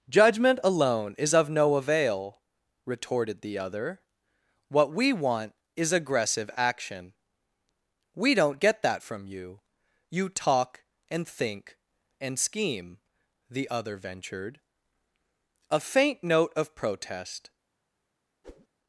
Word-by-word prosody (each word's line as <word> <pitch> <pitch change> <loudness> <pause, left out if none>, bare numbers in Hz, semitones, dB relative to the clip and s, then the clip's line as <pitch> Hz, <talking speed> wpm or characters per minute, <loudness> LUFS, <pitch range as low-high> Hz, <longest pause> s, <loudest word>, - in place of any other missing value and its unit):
"Judgment 235 +5 +7
alone 125 - +2
is 150 +2 +2
of 165 -2 +6
no 150 -1 +3
avail," 135 -9 0 0.4
retorted 120 -3 -4
the 105 -1 -7
other. 105 - -7 0.7
"What 150 -1 +3
we 255 - +3
want 120 - -2 0.2
is 165 +1 0
aggressive 130 -10 +1
action. 100 -7 -3 1.0
We 255 +9 +4
don't 145 - +2
get 220 +4 +4
that - - 0
from 100 -4 -12
you, 95 0 -14 0.5
you 190 +3 -2
talk, 125 -8 0 0.2
and 165 +1 -4
think, 100 -9 -6 0.4
and 130 -1 -6
scheme," 95 - -2 0.5
The 135 +2 -5
other 115 -3 -5
ventured 95 0 -11 1.1
a 155 0 +2
faint 270 - +2
note 165 -1 +3
of 155 0 -3
protest. 90 -1 -7
135 Hz, 110 wpm, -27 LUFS, 105-165 Hz, 1.1 s, Judgment